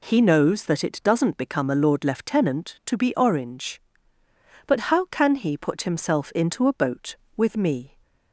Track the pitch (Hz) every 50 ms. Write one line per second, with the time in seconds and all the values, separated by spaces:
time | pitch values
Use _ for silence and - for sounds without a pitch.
0 | - - 226 233 240 190 160 151 143 156 208 208 - - 151 - - - - -
1 | _ 202 226 240 285 202 - - 131 _ - 151 135 135 139 143 147 151 147 139
2 | - 143 127 - - - - 294 254 147 131 151 175 - - _ _ - 262 196
3 | 254 247 - - 254 240 180 143 123 120 123 131 - - - - _ _ _ _
4 | _ _ _ _ _ _ _ _ _ _ - - _ - - 226 - - 320 349
5 | 370 _ - - 285 285 285 269 - 160 147 - - - - - - 180 170 165
6 | - - 160 147 139 - - 165 165 170 - - 254 269 269 _ 143 127 123 -
7 | - - - _ _ _ _ - 226 220 - 220 196 165 139 123 127 135 _ _
8 | _ _ _ _ _ _